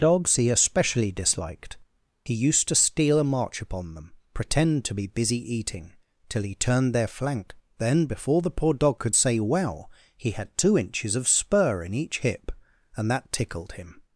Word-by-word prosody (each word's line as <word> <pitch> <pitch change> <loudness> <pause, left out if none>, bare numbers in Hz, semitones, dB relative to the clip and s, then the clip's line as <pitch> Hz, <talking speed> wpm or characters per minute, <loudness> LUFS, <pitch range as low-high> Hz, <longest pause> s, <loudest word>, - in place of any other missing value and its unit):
Dogs 170 +3 +5
he 120 -1 +2
especially 120 - +3
disliked. 95 -1 -2 0.5
He - - -4
used 135 +7 +3
to 160 - -1
steal 150 -1 +5
a - - +2
march 130 -6 -3
upon 90 -3 -10
them, 80 +2 -19 0.2
pretend 150 -2 0
to 110 - -4
be 100 0 -5
busy 115 +4 -1
eating, 110 -7 -7 0.3
till 110 - -4
he 100 -1 -8
turned 125 +1 +1
their 115 -2 +2
flank, 120 -3 -6 0.2
then, 150 +8 +1
before 145 +4 -1
the 180 - -2
poor 160 -2 0
dog 145 -2 +1
could 115 -3 +1
say 120 -4 +5
"well," 160 - -2 0.3
he - - -5
had - - -11
two 195 +3 +4
inches 110 - -3
of 125 -1 -4
spur 170 - +3
in 95 +5 -9
each 150 +6 -4
hip; - - -4 0.4
and 110 0 -4
that 130 +2 -3
tickled 85 -8 -5
him. 85 -2 -18
120 Hz, 180 wpm, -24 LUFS, 105-150 Hz, 0.5 s, Dogs